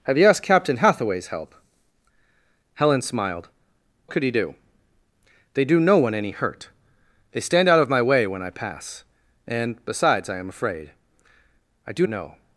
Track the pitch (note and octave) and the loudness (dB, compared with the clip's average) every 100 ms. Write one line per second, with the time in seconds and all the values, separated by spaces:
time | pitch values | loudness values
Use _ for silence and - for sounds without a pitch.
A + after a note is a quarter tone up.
0 | - C3+ G#3 F3+ - F#3 F3+ A#2+ G#3+ - | 0 4 4 4 4 2 2 2 2 2
1 | A2+ F2+ - E2 D#2 _ _ _ _ _ | -4 -4 -6 -10 -12 _ _ _ _ _
2 | _ _ _ _ _ _ _ - D3+ C3+ | _ _ _ _ _ _ _ 0 2 2
3 | - A#2+ G2 F2 - _ _ _ _ _ | -2 -6 -6 -8 -14 _ _ _ _ _
4 | _ F3 C3 A#2 E2+ - _ _ _ _ | _ -4 0 -2 -4 -10 _ _ _ _
5 | _ _ _ _ _ - C#3 E3+ E3 G3 | _ _ _ _ _ -4 2 2 4 4
6 | A#2+ G#2+ G#2 - A#2+ - - _ _ _ | 2 -2 -6 -6 -6 -6 -20 _ _ _
7 | _ _ _ A#2+ - F3 F3+ E3 C3 C3 | _ _ _ -10 0 2 4 4 4 0
8 | A#2+ C3+ G2+ F#2+ F2+ - G#2+ D#2 - - | 2 2 0 -4 -10 -10 -10 -10 -16 -18
9 | _ _ _ _ - A#2 A#2+ A2 - A2 | _ _ _ _ -8 -6 -4 -6 -8 0
10 | E3 G#2+ F#2 F#2 F#2 - A#2 E2 D2+ _ | 2 2 -2 -8 -10 -6 -6 -6 -14 _
11 | _ _ _ _ _ _ _ _ - G2+ | _ _ _ _ _ _ _ _ -12 -4
12 | F#2+ G#2+ D#2 - _ | -2 -4 -10 -16 _